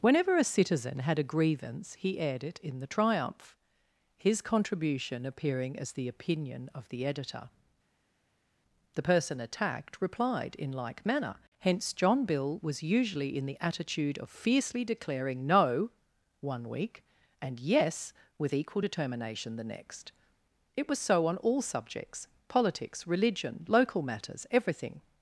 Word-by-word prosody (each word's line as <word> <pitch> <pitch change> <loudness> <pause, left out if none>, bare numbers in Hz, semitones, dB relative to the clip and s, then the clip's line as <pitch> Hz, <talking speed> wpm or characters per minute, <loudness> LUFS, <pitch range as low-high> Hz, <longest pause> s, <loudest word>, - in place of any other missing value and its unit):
Whenever 340 - +7
a 325 - +7
citizen 170 - +2
had 155 +4 +1
a - - +4
grievance, 155 -3 0
he 190 -1 -3
aired 140 -4 -2
it 155 +4 -7
in 145 -5 -7
the 135 - -8
Triumph, 215 - +1 0.6
his 205 +1 +3
contribution 155 - 0
appearing 135 -1 -2
as 135 -4 -6
the 130 -2 -5
opinion 140 -1 -4
of 135 -5 -13
the 125 +1 -5
editor. 145 -2 -5 1.4
The - - -2
person 165 -6 +3
attacked 155 - -4
replied 240 +5 -1
in 140 -2 -5
like 125 +6 -7
manner; 275 +7 +1 0.2
hence 185 +2 +2
John 230 +8 +4
Bill 145 -1 0
was 150 -3 -3
usually 170 - +1
in 135 - -2
the 135 - -6
attitude 165 -4 -1
of - - -10
fiercely 245 0 +2
declaring 135 - -3
No 200 +5 +6 0.5
one 130 -4 -5
week, 210 - -6 0.4
and 130 -4 -7
Yes 240 - +3 0.2
with 145 -2 -2
equal 150 +8 -1
determination 120 - -3
the 115 - -7
next. 110 - -11 0.6
It 280 +4 -2
was 285 -2 0
so 175 -5 +5
on 170 +3 +1
all 245 +5 +2
subjects; - - -6 0.2
politics, 225 -8 +1
religion, 190 0 +1
local 225 - +5
matters 125 +6 -7
everything. 250 -1 +1
160 Hz, 145 wpm, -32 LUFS, 135-210 Hz, 1.4 s, Whenever